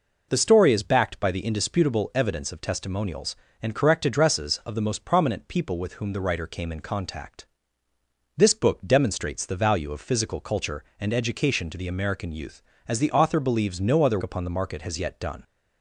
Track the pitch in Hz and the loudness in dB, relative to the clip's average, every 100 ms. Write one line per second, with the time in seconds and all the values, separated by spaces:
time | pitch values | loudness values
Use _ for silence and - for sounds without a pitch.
0 | _ _ _ 127 - 220 175 110 - 127 | _ _ _ -2 6 8 8 4 4 2
1 | 110 - 98 92 117 104 - - 147 113 | 2 0 -2 -2 -2 -2 0 2 2 2
2 | 98 131 113 80 78 78 - 92 98 95 | 0 0 -2 -2 -8 -8 -6 -6 -4 -4
3 | 104 71 73 - _ _ 110 107 147 160 | -4 -6 -10 -12 _ _ -8 0 2 2
4 | 143 135 156 - 76 - - 107 107 104 | 0 2 2 2 -4 -6 -4 -2 -2 -4
5 | - 180 151 98 _ 175 160 87 90 - | 2 2 2 -2 _ -4 -2 -4 -6 -6
6 | 104 98 92 85 80 - 82 80 - 104 | -6 -2 -2 -2 -4 -6 -6 -8 -6 -6
7 | 92 - - - - _ _ _ _ _ | -4 -10 -14 -20 -20 _ _ _ _ _
8 | _ _ _ - 214 - 117 - 92 135 | _ _ _ 4 4 4 0 0 2 4
9 | 123 - 76 69 - 92 107 101 73 73 | 4 0 -6 -6 -6 0 2 2 -2 -8
10 | - 120 110 80 - 104 - 73 _ _ | -2 -2 -2 -6 -4 -4 -4 -8 _ _
11 | 101 120 117 - 147 - 85 87 90 92 | -2 -2 -2 -2 0 0 -6 -6 -6 -2
12 | 101 98 87 78 71 - _ _ - 117 | -2 -2 -6 -8 -10 -14 _ _ -6 -2
13 | 147 135 160 165 131 113 104 87 101 156 | 2 2 2 2 0 0 0 0 2 4
14 | 143 104 90 92 87 90 95 80 87 82 | 4 2 -2 -6 -4 -4 -4 -6 -8 -6
15 | 78 _ 82 58 - _ _ _ | -6 _ -8 -8 -16 _ _ _